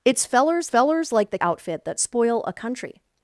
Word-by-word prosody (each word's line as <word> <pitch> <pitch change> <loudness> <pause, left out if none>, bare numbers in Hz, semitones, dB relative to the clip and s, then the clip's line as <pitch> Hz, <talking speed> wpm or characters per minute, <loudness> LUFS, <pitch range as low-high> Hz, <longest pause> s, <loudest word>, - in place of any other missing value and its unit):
It's 255 +1 +3
fellers 320 +7 +2
fellers 290 +4 +2
like 210 -2 +2
the 190 - -4
Outfit 170 -2 -3
that - - -7
spoil 235 -2 +1
a - - -4
country." 230 +7 -10
235 Hz, 185 wpm, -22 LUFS, 210-265 Hz, -, It's